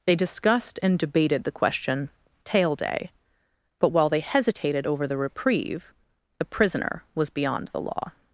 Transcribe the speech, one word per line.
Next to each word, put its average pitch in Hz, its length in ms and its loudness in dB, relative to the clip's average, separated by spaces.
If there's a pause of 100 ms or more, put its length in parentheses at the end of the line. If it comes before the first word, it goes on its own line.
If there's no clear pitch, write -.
They 180 80 6
discussed 214 640 0
and 185 160 2
debated 151 460 2
the - 80 -2
question 135 580 -2 (340)
tail 175 320 2
day; - 360 -4 (680)
but 170 120 4
while 160 200 4
they 151 120 2
hesitated 156 680 0
over 143 200 0
the 139 120 -2
reprieve, 151 760 -2 (440)
the - 80 -2
prisoner - 580 -2 (120)
was 156 140 -2
beyond 139 440 -4
the - 80 -4
law. - 320 -6 (200)